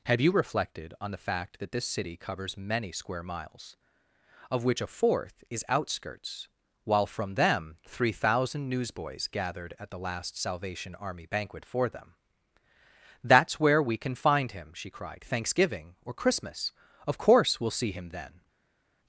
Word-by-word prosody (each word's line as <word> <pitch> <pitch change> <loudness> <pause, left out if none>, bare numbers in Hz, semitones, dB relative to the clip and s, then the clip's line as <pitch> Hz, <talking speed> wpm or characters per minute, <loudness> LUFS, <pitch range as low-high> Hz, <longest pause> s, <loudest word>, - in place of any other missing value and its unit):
"Have 120 0 +3
you 165 +5 +7
reflected 80 - -1
on 105 0 -6
the 95 - -7
fact 90 +2 -5
that 100 - -9
this 120 0 -2
city 85 -5 -4
covers 95 +2 -7
many 105 0 -3
square 85 +1 -6
miles, 85 -2 -11 0.7
of 125 -1 -1
which 125 -1 +2
a - - -3
fourth - - 0
is - - -4
outskirts, - - -3 0.4
while 105 -1 +4
from 100 -2 -6
them 80 -4 +3
three 115 -3 0
thousand 130 +5 +1
newsboys 125 -4 -4
gathered 85 -1 -5
at 105 0 -14
the 90 - -10
last 90 -2 -6
Salvation 90 0 -5
Army 90 -4 -10
banquet 105 +4 -5
for 125 -1 0
them?" - - -16 1.1
"That's 125 +6 +8
where 150 0 +7
we 115 -6 -1
can 135 -2 -5
find 145 -3 +3
him!" 85 -5 -13
she - - -9
cried. - - -12
"Thanksgiving, 110 - +1
or 120 - -9
Christmas! 255 0 0 0.3
Of - - -1
course 230 +2 +7
we'll 115 -2 -1
see 115 -5 -1
him 90 -1 -10
then." - - -12
105 Hz, 160 wpm, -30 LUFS, 90-125 Hz, 1.1 s, That's